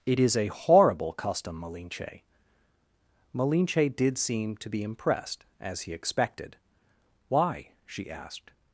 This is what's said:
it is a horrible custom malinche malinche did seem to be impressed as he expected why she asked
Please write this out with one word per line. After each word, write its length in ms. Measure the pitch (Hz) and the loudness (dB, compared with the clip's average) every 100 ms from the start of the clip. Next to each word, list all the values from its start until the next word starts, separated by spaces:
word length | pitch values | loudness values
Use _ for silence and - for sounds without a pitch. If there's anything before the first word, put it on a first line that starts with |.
it 140 | - 127 | 0 4
is 180 | 127 113 | 4 4
a 120 | 104 | -2
horrible 640 | - - 180 165 82 80 | -4 8 8 8 4 -6
custom 480 | - 104 92 - 82 | -4 -4 -4 -8 -10
malinche 600 | 85 85 87 - - - _ _ _ _ _ _ _ _ _ _ _ | -10 -10 -12 -10 -10 -12 _ _ _ _ _ _ _ _ _ _ _
malinche 600 | 123 135 165 180 165 147 | -2 2 2 2 2 0
did 240 | - 131 131 | 2 2 2
seem 380 | - 117 110 107 | -4 -2 -4 -6
to 140 | 110 | -6
be 120 | 104 | -6
impressed 640 | 104 110 165 - - - _ _ | -6 -4 0 0 -4 -14 _ _
as 220 | 98 90 | -10 -8
he 100 | - | -8
expected 640 | 82 - - 120 - - - _ _ _ _ _ _ _ | -8 -4 -2 -2 -4 -14 -16 _ _ _ _ _ _ _
why 440 | 135 175 - - _ - | 0 0 -4 -14 _ -14
she 240 | - - | -12 -10
asked 400 | 76 73 - - _ _ | -12 -14 -16 -18 _ _